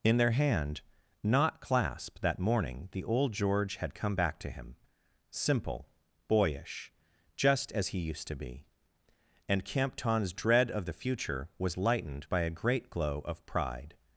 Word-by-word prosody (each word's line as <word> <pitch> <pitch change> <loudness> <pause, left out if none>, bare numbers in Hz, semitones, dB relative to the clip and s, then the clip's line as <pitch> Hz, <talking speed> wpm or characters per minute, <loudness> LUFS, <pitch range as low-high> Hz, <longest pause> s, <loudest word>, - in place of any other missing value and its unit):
In 115 +2 +6
their 120 -1 +5
hand 100 - +1 0.4
not 135 +9 +3
clasp 125 -5 -1
that - - +1
morning 90 - 0
the 95 - -5
old 125 +3 +2
George 100 -1 +1
had - - -5
come 105 -1 -2
back 90 -5 +1
to - - -7
him, 60 - -12 0.5
simple, - - -1 0.4
boyish, 100 -10 +1 0.4
just 140 0 +4
as 100 -3 +1
he 95 - -4
used 80 -2 -4
to 75 - -4
be; 65 +2 -10 0.8
and 95 -1 +1
Camp 135 +6 0
ton's 110 -6 +1
dread 115 +5 +5
of 105 -4 -3
the 85 - -4
future 80 - -3
was 90 -2 -1
lightened 90 - 0
by 90 - +2
a 85 0 -1
great 120 +9 0
glow 75 -3 -2
of - - -6
pride. 65 +4 -3
100 Hz, 160 wpm, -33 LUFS, 80-120 Hz, 0.8 s, In